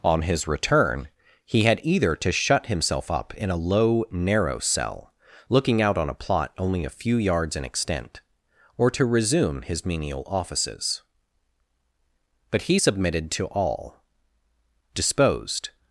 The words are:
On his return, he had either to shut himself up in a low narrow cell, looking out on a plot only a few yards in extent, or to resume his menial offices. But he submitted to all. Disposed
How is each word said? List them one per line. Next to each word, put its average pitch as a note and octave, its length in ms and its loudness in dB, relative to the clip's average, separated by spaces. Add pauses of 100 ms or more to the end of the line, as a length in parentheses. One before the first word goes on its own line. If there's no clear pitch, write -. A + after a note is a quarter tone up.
On D#2+ 200 2
his E2 240 -2
return, C#2+ 640 0 (360)
he A2+ 180 2
had A2 200 4
either D3 320 2
to F#2 160 -2
shut - 360 0
himself D#2 440 -2
up C#2 240 -4
in G2+ 140 -4
a F2 80 -2
low A2 540 2
narrow F2+ 480 0
cell, G#1 540 -4 (360)
looking A#2+ 320 4
out G2+ 160 2
on D#2 120 0
a B1 60 -6
plot E2 420 -2
only F#2 280 -2
a C2 60 -8
few A#2 260 0
yards E2+ 380 0
in C#2+ 100 -4
extent, - 560 -6 (560)
or A#2+ 140 4
to - 140 2
resume A2+ 580 2
his E2 220 -6
menial D2+ 420 -4
offices. - 760 -4 (1500)
But G#2+ 120 0
he F3 160 2
submitted E2+ 560 0
to - 140 -2
all. - 560 -4 (920)
Disposed - 760 0 (200)